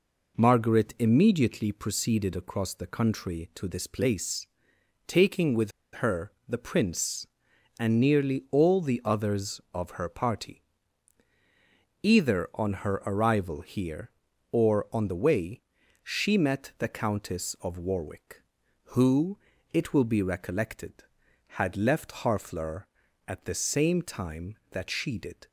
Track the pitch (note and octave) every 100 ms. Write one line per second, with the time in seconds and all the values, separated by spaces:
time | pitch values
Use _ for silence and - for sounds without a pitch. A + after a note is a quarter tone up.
0 | _ _ _ - A#2 B2 A2+ A2+ A2 -
1 | A2+ B2 G#3+ F3 A2 - G#2+ - G#2+ -
2 | - A2 G2 F2 - G#2+ F#2 - F2 -
3 | A2+ G#2 F#2+ E2 E2 - F#2+ F2 - -
4 | C3 F2+ - - - _ _ _ _ _
5 | - E3+ F#3+ - D#3+ A2+ G#2+ - _ -
6 | A#2 F2 F#2 _ - A#2 - F3+ G2+ E2+
7 | - - - _ _ _ _ - A2+ A2+
8 | C3+ D3 C#3 C3+ - C#3 E3 F#3+ D3+ A#2+
9 | G#2+ G#2+ G#2+ G2+ G2+ - _ F2+ F2+ -
10 | F2 - B2 G#2 - - _ _ _ _
11 | _ _ _ _ _ _ _ _ _ _
12 | G3+ A3+ C#3 F#2+ - - G#2+ G2 G#2 G2
13 | - G2 A2+ A2 F2 D2 - G#2+ F2 D#2+
14 | - _ _ _ _ A#2+ A2 G#2 - A#2
15 | G2+ F2 C3 B2+ F2 A#2 _ _ _ _
16 | - - - G#3 C#3+ C3+ - _ A#2 -
17 | A2 G#2 - F2+ - - F#2 F2 F2 F#2
18 | D2+ E2+ _ - _ _ _ _ _ B2
19 | B2+ C3+ F3 G#3 _ _ _ E3 D#3+ D3+
20 | A#2 G#2+ F#2 F2 - F#2 A2 - - -
21 | _ _ _ _ _ - F#2+ F#2+ A2 D#3
22 | - - B2+ G2+ - E2+ D#2+ E2 - _
23 | _ _ - F#2+ - F#2 - C#3 D#3 F3
24 | - - F2 D#2 F2+ G#2+ _ F#2+ F2 -
25 | D#3 G#2 E2+ - -